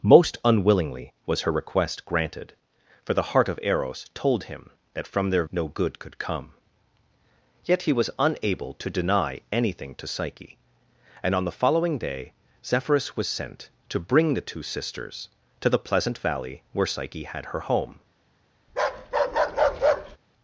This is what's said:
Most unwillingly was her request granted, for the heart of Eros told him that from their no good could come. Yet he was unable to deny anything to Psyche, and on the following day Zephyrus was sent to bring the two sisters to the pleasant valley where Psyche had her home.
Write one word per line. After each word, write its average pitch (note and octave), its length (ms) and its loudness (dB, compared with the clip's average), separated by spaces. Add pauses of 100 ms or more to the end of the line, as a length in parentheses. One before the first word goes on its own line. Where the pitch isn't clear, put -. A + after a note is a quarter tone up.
Most C#3 400 8
unwillingly F2+ 680 4 (140)
was D#2+ 140 0
her E2+ 100 0
request D#2+ 540 -2
granted, - 480 -4 (520)
for - 80 -2
the F#2 160 0
heart C3 180 4
of F2+ 140 -4
Eros D2+ 440 -2 (100)
told B2 300 0
him C2+ 260 -14 (240)
that E2 100 -6
from G2 240 0
their F2+ 220 2
no E2+ 160 -2
good D#2 320 -2
could - 180 -16
come. C#2 360 -6 (1080)
Yet F3 200 0
he D3+ 100 2
was A#2+ 240 2
unable G2+ 560 0
to - 160 -8
deny F2 520 0 (100)
anything G2 440 -2
to - 120 -12
Psyche, - 500 -8 (640)
and F#2 140 0
on F#2 100 0
the F2 60 -2
following D#3 480 0
day C2+ 340 -8 (320)
Zephyrus C3 500 0
was G#2+ 140 -4
sent - 400 -10 (200)
to G2+ 100 -2
bring C#3+ 340 4
the F#2 80 0
two - 220 -10
sisters - 680 -10 (320)
to B2 80 2
the A#2 100 2
pleasant G#2 380 0
valley C2+ 460 -6 (100)
where F#2 140 0
Psyche D2 380 -8
had D2 220 -10
her D#2+ 120 -6
home. D#2 400 -4 (2500)